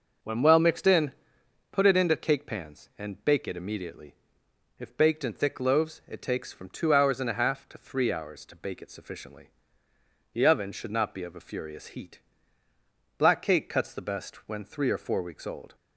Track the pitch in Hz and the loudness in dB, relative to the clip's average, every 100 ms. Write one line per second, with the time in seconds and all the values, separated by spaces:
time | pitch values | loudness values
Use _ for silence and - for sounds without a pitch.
0 | _ _ 110 113 147 160 165 160 190 180 | _ _ -6 2 6 6 6 2 4 4
1 | 147 - _ _ _ _ _ - 196 185 | 2 -8 _ _ _ _ _ 2 4 4
2 | 180 165 - 143 - 107 78 76 - - | 2 0 2 0 0 -8 -8 -16 -20 -10
3 | 104 95 - 143 - 87 92 107 87 76 | -8 -4 0 0 0 -6 -6 -6 -6 -10
4 | 76 _ _ _ _ _ _ _ 123 - | -18 _ _ _ _ _ _ _ -14 2
5 | 160 156 123 98 143 - 127 143 160 - | 2 4 -6 -2 -2 0 2 2 0 -6
6 | - - - 127 - - 95 - 160 143 | -14 -10 -4 -4 -4 -14 -16 -4 2 4
7 | 143 127 123 113 127 - _ - - 131 | 4 0 -2 0 -2 -2 _ -20 -8 -2
8 | 120 85 76 76 - 87 98 92 - - | 0 0 -6 -14 -18 -10 -8 -8 -12 -16
9 | - 92 69 69 78 _ _ _ _ _ | -12 -12 -12 -18 -20 _ _ _ _ _
10 | _ _ _ 113 139 139 101 95 104 113 | _ _ _ 0 2 2 -2 -8 -4 -2
11 | 104 95 87 87 - 98 78 76 - 127 | -2 -4 -10 -10 -10 -8 -8 -10 -12 -12
12 | 90 - _ _ _ _ _ _ _ _ | -12 -18 _ _ _ _ _ _ _ _
13 | _ _ 156 170 - 175 - 131 - - | _ _ 4 4 2 2 2 -2 -2 -6
14 | 98 98 - - - 107 98 - 139 101 | -4 -6 -8 -16 -8 -8 -8 -2 0 0
15 | - 104 87 80 104 78 65 - _ | 0 -2 -2 -8 -8 -8 -12 -20 _